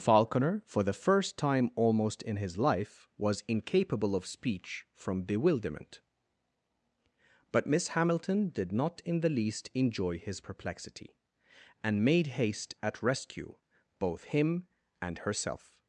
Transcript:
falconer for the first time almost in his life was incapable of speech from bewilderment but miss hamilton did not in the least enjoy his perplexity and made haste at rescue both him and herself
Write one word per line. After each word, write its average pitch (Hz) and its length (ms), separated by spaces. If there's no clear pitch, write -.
falconer 127 640
for - 180
the 98 100
first 190 440
time 135 380
almost 110 480
in 107 140
his 95 200
life 107 500
was 104 300
incapable 113 680
of 90 100
speech - 680
from 95 280
bewilderment 107 800
but - 160
miss 160 220
hamilton 175 600
did 95 220
not 135 340
in 170 160
the 160 80
least 110 440
enjoy 104 440
his 92 240
perplexity - 760
and 104 200
made 156 240
haste 120 540
at 107 200
rescue - 540
both 87 240
him 160 420
and 87 180
herself - 580